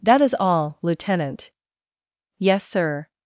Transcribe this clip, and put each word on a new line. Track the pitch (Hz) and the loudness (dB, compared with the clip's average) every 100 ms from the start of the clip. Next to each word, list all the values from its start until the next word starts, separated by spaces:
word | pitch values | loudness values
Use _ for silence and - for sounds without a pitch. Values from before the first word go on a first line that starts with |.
That | 220 269 | 4 4
is | 277 - | 4 2
all, | 190 170 151 - | 0 0 -2 -4
Lieutenant." | 170 165 - 180 139 131 - _ _ _ _ _ _ _ _ _ | -4 -4 -2 -2 -2 -8 -16 _ _ _ _ _ _ _ _ _
"Yes, | 190 190 | 0 0
sir. | - 196 160 147 156 _ | -2 -2 -2 -4 -10 _